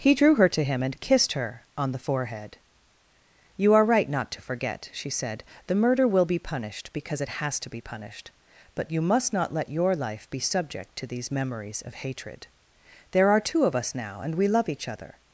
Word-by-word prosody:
He 280 +1 +7
drew 295 +2 +7
her 190 -10 +7
to 155 - 0
him 135 -2 -1
and 130 0 -3
kissed 265 -8 +5
her 125 -3 -6
on 140 -2 -2
the 130 - -5
forehead. 125 -5 -5 1.0
"You 205 +2 +6
are 215 0 +9
right 220 -2 +4
not 140 -5 -3
to - - -7
forget," 130 -2 -6
she 140 - -7
said. 125 -4 -3 0.2
"The 185 - -1
murder 250 +4 +4
will 190 -4 +5
be 175 0 -1
punished 115 -12 -8
because 150 0 -5
it 140 +1 -5
has 145 -3 0
to - - -9
be 115 0 -11
punished. 110 -4 -13 0.4
But - - -5
you 160 0 -1
must 235 +7 +2
not 175 -3 0
let 155 -1 -3
your 175 +6 +1
life 110 -7 -7
be 135 - -7
subject 155 +4 -2
to 130 - -7
these 125 0 -6
memories 120 -7 -4
of 125 - -14
hatred. 130 -1 -10 0.6
There 190 +1 +6
are 210 +1 +6
two 315 +4 +2
of - - +1
us 125 - -1
now 100 -6 -8
and 160 0 -5
we 195 +2 +3
love 225 -3 +2
each 145 - -6
other. - - -11
145 Hz, 215 wpm, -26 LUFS, 125-195 Hz, 1.0 s, are